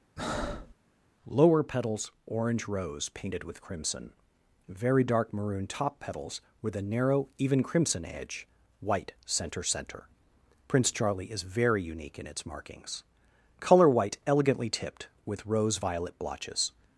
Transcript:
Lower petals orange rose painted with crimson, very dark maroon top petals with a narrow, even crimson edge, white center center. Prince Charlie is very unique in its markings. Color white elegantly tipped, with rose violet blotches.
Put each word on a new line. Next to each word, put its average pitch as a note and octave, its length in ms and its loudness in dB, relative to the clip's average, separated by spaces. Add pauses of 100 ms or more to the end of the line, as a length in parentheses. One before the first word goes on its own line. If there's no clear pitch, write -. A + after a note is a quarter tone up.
(1300)
Lower D#3 360 6
petals A#2 500 -4 (140)
orange A2+ 400 -2
rose F2+ 440 -4
painted F2+ 340 -6
with E2 160 -12
crimson, D2+ 540 -8 (560)
very B2 340 2
dark A#2 300 2
maroon G2+ 320 -2
top - 340 -4
petals D2+ 400 -10 (220)
with G#2+ 120 -4
a G2+ 80 -4
narrow, B2+ 540 2
even C3+ 260 2
crimson B2 440 0
edge, - 420 -10 (320)
white G2 320 -2 (140)
center - 360 -4
center. - 460 -6 (600)
Prince B2+ 240 2
Charlie G2+ 400 -2
is G#2 100 -6
very G#2 400 2
unique D#2+ 380 -10
in D2 80 -10
its - 180 -12
markings. - 560 -12 (580)
Color F3+ 300 8
white G#2+ 280 2 (100)
elegantly C3+ 420 2
tipped, - 400 -8 (160)
with G2+ 220 -6
rose G#2+ 320 2
violet F2 420 -4
blotches. - 540 -4 (260)